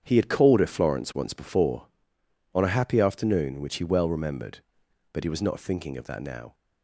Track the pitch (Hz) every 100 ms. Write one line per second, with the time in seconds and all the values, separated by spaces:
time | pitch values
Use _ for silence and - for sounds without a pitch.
0 | - 120 - - 139 113 87 - 80 67
1 | 53 67 62 - - 98 76 58 - _
2 | _ _ _ _ _ 90 95 117 123 120
3 | 98 - 110 95 69 69 71 - 85 90
4 | 85 80 78 69 53 - _ _ _ _
5 | _ - 82 78 98 - - 92 80 65
6 | 60 52 - 60 58 _ _ _